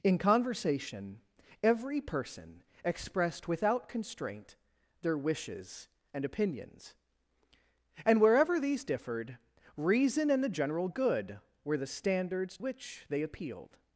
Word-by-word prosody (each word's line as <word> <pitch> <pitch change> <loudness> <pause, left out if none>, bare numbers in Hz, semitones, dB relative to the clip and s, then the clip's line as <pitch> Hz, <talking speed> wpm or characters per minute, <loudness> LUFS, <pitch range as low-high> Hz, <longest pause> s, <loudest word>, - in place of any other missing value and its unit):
In 190 -2 +5
conversation, 155 - +1 0.4
every 235 +6 +3
person 90 - -7 0.2
expressed 175 0 -2
without 210 +9 +1
constraint 150 - -7 0.5
their 165 -2 +1
wishes 140 - -5 0.2
and 140 -1 -4
opinions; 190 - -4 1.1
and 225 0 +7
wherever 290 +11 +7
these 280 -2 -1
differed, 120 - -5 0.4
reason 260 - +3
and 270 -1 +4
the 275 - +1
general 160 +1 -1
good 105 - -1 0.2
were 150 +1 0
the 135 - -4
standards 185 +4 -2
which 265 +2 -8
they 145 +1 -1
appealed. 155 - -9
180 Hz, 110 wpm, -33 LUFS, 140-235 Hz, 1.1 s, and